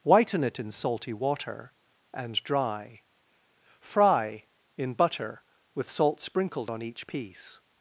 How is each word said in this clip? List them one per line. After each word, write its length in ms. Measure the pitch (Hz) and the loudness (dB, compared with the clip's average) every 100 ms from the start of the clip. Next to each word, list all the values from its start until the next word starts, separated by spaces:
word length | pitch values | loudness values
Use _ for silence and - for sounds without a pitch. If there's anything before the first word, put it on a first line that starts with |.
Whiten 400 | 143 202 233 185 | 8 6 6 0
it 160 | 127 - | 0 -2
in 120 | 107 | -8
salty 420 | - 135 117 - | -4 -4 -4 -6
water, 600 | 107 135 143 - 104 117 _ _ _ _ | -4 -2 -2 -6 -10 -14 _ _ _ _
and 220 | - 120 110 | -10 -6 -6
dry. 580 | - 139 127 104 107 113 _ _ _ _ _ _ _ _ | 0 0 0 -4 -10 -20 _ _ _ _ _ _ _ _
Fry, 640 | - 208 202 143 110 107 _ _ _ | -2 6 6 6 0 -8 _ _ _
in 200 | - 131 | -6 -6
butter, 480 | 117 170 - 113 113 _ _ _ | 2 0 0 -8 -10 _ _ _
with 160 | - 123 | -8 -6
salt 300 | - 147 - | 2 2 2
sprinkled 500 | - 185 190 139 117 | -4 -2 -2 -4 -6
on 120 | 113 | -6
each 280 | 117 117 - | -8 -10 -10
piece. 520 | 147 107 92 - - _ _ | -8 -8 -12 -16 -18 _ _